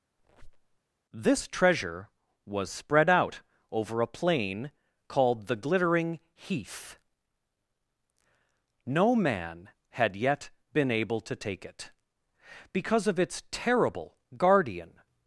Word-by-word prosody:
This 110 - +1
treasure 105 - +1 0.3
was 100 -3 -5
spread 150 - +3
out 180 -1 +4 0.3
over 110 +1 -2
a 115 - 0
plain 140 - -2 0.4
called 120 -6 +1
the 125 - -1
Glittering 165 - +1
Heath. 180 - -9 1.9
No 190 - +3
man 90 - -2 0.2
had 95 - 0
yet 135 +7 -1 0.2
been 145 -4 +2
able 110 0 -1
to - - -8
take - - -8
it, - - -15 0.8
because 220 +3 0
of 200 -4 +1
its 175 - -1
terrible 240 0 0 0.2
guardian. 120 - +3
140 Hz, 100 wpm, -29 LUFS, -, 1.9 s, out